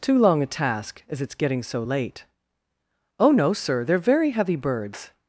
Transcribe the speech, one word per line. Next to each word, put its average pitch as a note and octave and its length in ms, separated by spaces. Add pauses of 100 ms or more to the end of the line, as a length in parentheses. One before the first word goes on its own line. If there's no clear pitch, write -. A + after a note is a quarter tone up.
"Too C4+ 160
long F#3 240
a C3+ 60
task, A#2 600
as C#3 140
it's C#3 140
getting C3+ 280
so A#2 200
late." B2+ 440 (960)
"Oh C4 120
no, D#3 220
sir; B2+ 300
they're E3 140
very C#4+ 320
heavy G3 260
birds. A#2+ 560 (160)